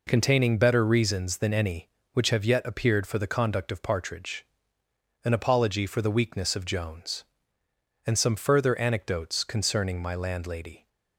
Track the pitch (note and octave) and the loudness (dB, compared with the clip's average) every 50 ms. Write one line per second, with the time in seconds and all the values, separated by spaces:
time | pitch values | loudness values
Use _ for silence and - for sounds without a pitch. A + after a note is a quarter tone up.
0 | _ - - A#2+ - - C3+ C3+ B2+ A#2 A#2 G2+ B2 B2 A#2+ A#2+ A2 G#2+ A#2 A#2 | _ 2 2 2 4 4 2 4 4 2 4 4 4 4 6 4 4 4 4 4
1 | A2+ G2 G2+ F#2 F#2 F2+ - - A2 G#2+ G#2+ G#2+ A2 G2 E2+ F2 - _ _ _ | 4 2 0 -2 -4 -6 -4 -2 0 0 2 2 0 0 -2 -6 -12 _ _ _
2 | _ _ _ B2+ A#2 - A#2+ G#2+ G2+ A2+ A#2+ B2 - B2 G#2 - - A#2+ G#2+ G2+ | _ _ _ -2 0 2 0 0 2 2 2 2 0 -4 -8 0 2 2 2 2
3 | G2 - - G#2+ G2+ - - B2 A#2+ A2 G2+ G2 - - G#2 - - - G#2+ F#2 | 0 -2 -4 -4 -4 -2 0 0 0 0 0 -4 -4 -6 -10 -8 -4 -4 -4 -4
4 | - - E2+ E2+ F#2 - - - _ _ _ _ _ _ _ _ _ _ _ _ | -4 -8 -12 -12 -12 -12 -12 -12 _ _ _ _ _ _ _ _ _ _ _ _
5 | _ _ _ _ _ A#2+ A#2+ G#2 - - B2+ B2 A#2 G#2+ F#2+ G#2 G2+ F#2+ - A#2+ | _ _ _ _ _ 0 0 2 4 2 4 4 4 2 0 -2 -4 -2 -2 -2
6 | G#2 G#2+ G#2 A#2 A#2+ - - G2+ F#2 - - G2+ F2+ F2+ G2 F2+ E2+ D#2+ D#2+ E2+ | 0 2 2 2 0 0 -4 -6 -4 -4 -4 -4 -4 -4 -4 -4 -4 -8 -12 -14
7 | _ - - - - _ _ _ _ _ _ _ _ _ _ _ _ _ _ _ | _ -10 -10 -10 -12 _ _ _ _ _ _ _ _ _ _ _ _ _ _ _
8 | _ - A2 - - B2 A2+ - - - C#3+ C#3+ C3 C3 A#2+ - A#2 A#2+ A#2 G#2 | _ -2 0 2 2 0 0 0 2 4 4 4 4 2 0 2 0 0 0 -2
9 | _ - F#2 E2+ D#2+ - - - - - - G#2+ F#2+ - - G#2+ G2 F#2+ F2+ F2+ | _ -4 -4 -4 -4 -6 -6 -6 -6 -4 -4 -2 -2 0 0 0 -2 -2 -4 -4
10 | F2 F2 F2+ F2+ F2+ F#2 F2+ F2 F2 F2 E2+ E2 E2 E2+ - - _ _ _ _ | -4 -6 -4 -4 -4 -4 -4 -4 -6 -6 -8 -8 -10 -14 -16 -18 _ _ _ _
11 | _ _ _ | _ _ _